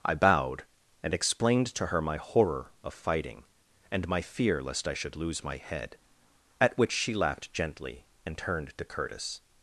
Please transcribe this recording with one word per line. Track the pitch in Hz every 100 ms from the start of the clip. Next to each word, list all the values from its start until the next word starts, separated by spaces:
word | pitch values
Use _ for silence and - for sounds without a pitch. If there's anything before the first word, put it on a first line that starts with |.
I | -
bowed | 80 98 80 65 67 - _ _ _
and | 82
explained | 85 - - 117 123 120
to | - 90
her | 87
my | 78 76
horror | - 120 98 67 - -
of | -
fighting, | - - 80 76 - - _ _ _ _
and | 98 85
my | 90
fear | - - 117 78
lest | 65 65 80
I |
should | 69 -
lose | 76 82 78
my | 71 69
head, | - 78 58 - _ _ _ _ _ _
at | 127
which | - 113
she | - -
laughed | 107 80 69 -
gently | - 80 - 65 58 _ _
and | - 80
turned | - 85 71 -
to |
Curtis. | - - 67 - - - _ _